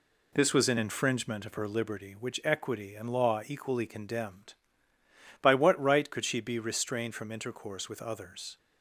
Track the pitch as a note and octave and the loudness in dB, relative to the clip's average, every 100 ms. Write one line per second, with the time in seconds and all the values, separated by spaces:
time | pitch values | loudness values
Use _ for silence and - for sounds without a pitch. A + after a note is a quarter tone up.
0 | _ _ _ - C#3 C#3+ B2 A#2 G#2+ - | _ _ _ 2 4 6 4 2 -2 0
1 | C3+ B2+ - G#2+ G#2 - G#2 A2 G#2+ G2+ | 0 0 -4 -6 -6 -6 -2 -2 -2 -6
2 | G2 G2 B2 - D#3 D3+ - G#2+ G2 G#2 | -10 -8 -6 -2 0 0 0 -4 -6 -10
3 | A#2 B2 A#2+ A2 G#2+ C#3+ - B2 A2 A2 | -4 4 4 4 -2 -8 -2 -2 -2 -6
4 | G#2 A#2 G#2+ F#2 - - _ _ _ _ | -6 -6 -6 -12 -20 -20 _ _ _ _
5 | _ _ - - C#3 C3 D#3+ F#3 C#3 C#3+ | _ _ -20 4 6 8 6 6 4 4
6 | D3 - - B2 A2 A#2+ A2 - - A#2+ | 2 -6 -2 -4 -2 -4 -2 -4 -4 -4
7 | A#2 - A2 A2 B2 - G#2+ F#2+ - G#2+ | -4 -8 -10 -8 -10 -10 -12 -10 -10 -10
8 | A2+ G#2+ F#2 G2 - - _ _ | -8 -8 -10 -14 -16 -16 _ _